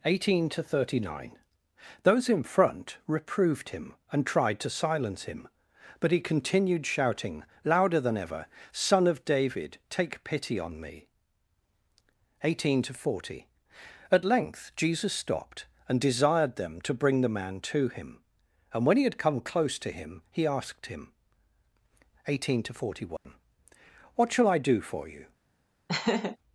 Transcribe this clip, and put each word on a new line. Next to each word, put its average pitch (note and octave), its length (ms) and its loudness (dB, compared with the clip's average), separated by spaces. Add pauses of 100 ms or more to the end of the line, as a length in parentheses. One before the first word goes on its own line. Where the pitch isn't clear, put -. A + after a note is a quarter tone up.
Eighteen F3 460 2
to D#3+ 140 -6
thirty B2+ 440 0
nine C#2 300 -10 (640)
Those A#3+ 260 4
in G3+ 140 2
front - 640 2
reproved D#3 640 0
him - 240 -10 (180)
and C#3+ 140 2
tried A2+ 360 2
to - 80 -4
silence C3+ 560 -2
him; D#2 220 -12 (520)
but E3 100 2
he F3 100 4
continued F3 680 2
shouting, G#2+ 560 -2 (200)
louder E3+ 360 2
than A#2+ 180 0
ever, D#2+ 300 -6 (240)
"Son F#3+ 340 4
of E3+ 180 2
David, C3+ 540 -2 (140)
take - 320 -4
pity C3 360 -4
on E2 220 -8
me." D2+ 280 -16 (1300)
Eighteen D3+ 380 2
to B2+ 140 -6
forty - 540 -6 (600)
At F3+ 160 4
length F#3 540 0
Jesus E3 360 0
stopped - 520 -6 (240)
and B2+ 120 2
desired C#3+ 580 2
them E2+ 260 -6
to - 100 -4
bring C3+ 280 2
the A#2 140 2
man F#2+ 260 -6
to C#3 280 -2
Him; C2 340 -12 (500)
and A#2 120 0
when F3+ 120 6
he C#4+ 80 4
had - 180 -2
come D3 160 2
close D#3 400 -2
to F2+ 140 -8
Him E2 360 -14
He E3 160 -2
asked C#3 420 -4
him, - 260 -12 (1120)
eighteen C3 380 0
to - 80 -10
forty G2 380 -8
one - 240 -12 (840)
"What A#3 160 2
shall A#3 160 6
I F3 100 4
do A#2+ 220 4
for D#2 260 -8
you?" C#2+ 200 -18 (1300)